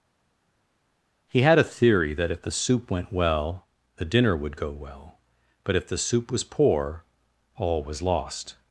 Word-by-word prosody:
He 125 -1 +3
had 160 +3 +8
a - - +8
theory 100 -13 +3
that 85 0 -2
if 85 +1 -6
the - - -7
soup 125 -1 0
went 90 -1 -5
well, 85 0 -1 0.3
the 95 - -6
dinner 115 +3 +3
would 75 -1 -7
go 75 - -6
well; 70 -1 -17 0.5
but - - 0
if - - -1
the - - -4
soup 120 +1 -1
was 120 - -2
poor, 75 +4 0 0.5
all 85 -3 -2
was 75 +2 -9
lost. 85 -5 -3
85 Hz, 165 wpm, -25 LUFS, 75-115 Hz, 0.5 s, had